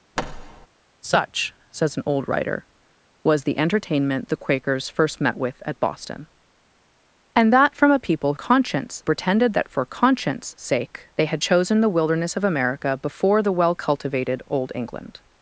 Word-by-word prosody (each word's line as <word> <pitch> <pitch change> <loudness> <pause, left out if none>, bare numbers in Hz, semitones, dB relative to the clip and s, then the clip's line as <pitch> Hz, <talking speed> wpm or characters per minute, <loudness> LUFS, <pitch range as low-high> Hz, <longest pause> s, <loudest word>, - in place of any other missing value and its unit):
"Such," - - 0 0.2
says 155 -3 -2
an - - -3
old 140 -3 -2
writer, - - -3 0.6
"was 150 -3 +3
the 145 - -1
entertainment 150 -5 0
the 155 - -1
Quakers 135 -1 -2
first 155 -2 0
met - - 0
with 130 +1 -5
at - - -7
Boston, - - -5 1.1
and 230 0 +6
that 275 +3 +7
from 290 0 +5
a 280 - +5
people 150 - -1
conscience 245 - 0
pretended 200 +8 +1
that - - -1
for 130 -2 -2
conscience' 250 - 0
sake 485 - -4
they - - +2
had 155 -1 -4
chosen 180 +7 +3
the 220 -2 +3
wilderness 165 +1 0
of 200 - -4
America 140 -6 0
before 190 +10 +1
the 205 - +1
well 175 -2 +2
cultivated 135 -5 -2
Old 130 -2 -3
England." 120 -2 -10
155 Hz, 150 wpm, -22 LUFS, 140-205 Hz, 1.1 s, that